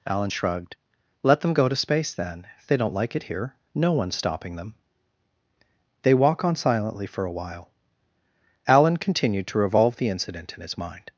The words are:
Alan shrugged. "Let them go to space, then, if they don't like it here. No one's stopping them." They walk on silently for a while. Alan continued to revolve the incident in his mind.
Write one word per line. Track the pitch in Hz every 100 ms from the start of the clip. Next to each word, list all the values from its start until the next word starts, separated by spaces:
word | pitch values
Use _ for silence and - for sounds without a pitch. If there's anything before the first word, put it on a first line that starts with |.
Alan | - 98 101
shrugged. | - 92 87 87 - _ _ _ _
"Let | 135 147
them | 170
go | 151 127
to |
space, | 135 - 147 156
then, | - 90 85 90 -
if | -
they | 135
don't | 113
like | 95 117
it | -
here. | - 87 127 _ _
No | 147 170
one's | 151 92
stopping | - - 80 90
them." | 85 101 - _ _ _ _ _ _ _ _ _ _ _ _
They | 127
walk | 131 139 160
on | 175
silently | 160 135 113 107 107
for | 101 -
a | 92
while. | 87 87 87 87 _ _ _ _ _ _ _ _ _ -
Alan | 147 156 170
continued | - 180 123 98 92
to | 110
revolve | 101 107 117 117
the | 120
incident | 92 - 85 85
in | -
his | 85 -
mind. | 87 85 -